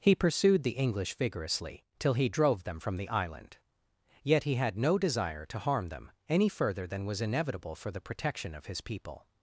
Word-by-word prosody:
He 195 -1 +8
pursued 185 0 +5
the 125 0 -1
English 100 -8 0
vigorously, - - -3 0.2
till 135 -3 +3
he 130 +1 +3
drove 140 - +3
them 85 -3 -7
from 95 +4 -4
the 100 +2 -6
island. 95 -9 -3 0.7
Yet 150 0 +4
he 140 -2 +1
had 120 -5 0
no 155 - +4
desire 110 - -1
to - - -7
harm 135 - 0
them, - - -12 0.2
any 185 +7 +5
further 100 - -1
than 100 +2 -5
was 105 0 -3
inevitable 125 - -2
for - - -7
the - - -8
protection 80 - -5
of 75 - -14
his - - -5
people. - - -10
120 Hz, 195 wpm, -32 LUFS, 95-150 Hz, 0.7 s, He